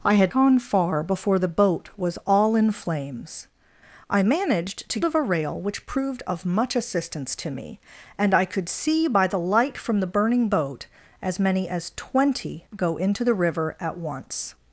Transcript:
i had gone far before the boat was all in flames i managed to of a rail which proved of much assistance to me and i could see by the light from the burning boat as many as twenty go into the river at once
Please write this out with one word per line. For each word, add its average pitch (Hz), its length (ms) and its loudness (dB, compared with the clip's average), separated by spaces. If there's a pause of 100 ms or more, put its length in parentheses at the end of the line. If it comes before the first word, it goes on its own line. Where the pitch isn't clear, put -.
i 208 120 4
had 190 180 6
gone 262 300 6
far 180 440 0
before 190 360 0
the 180 80 2
boat 180 520 2
was 175 300 -2
all 208 280 4
in 220 160 4
flames 143 760 -6 (640)
i 202 120 2
managed 214 680 0
to 233 140 -4
of 320 120 -2
a 311 60 4
rail 165 380 -2
which 196 260 -6
proved 269 400 -4
of 170 200 -6
much 202 320 0
assistance - 600 -4
to 156 140 -6
me 131 300 -12 (360)
and 202 160 2
i 185 120 4
could 185 240 -4
see 320 400 0
by 196 180 2
the 180 120 -2
light 208 380 0
from 214 220 -2
the 185 80 0
burning 226 400 2
boat 147 400 -2 (340)
as 185 180 -4
many 190 280 0
as - 300 -6
twenty 254 680 -2 (120)
go 165 180 0
into 202 300 0
the 240 80 2
river 165 480 0
at 165 160 -6
once - 580 -10 (180)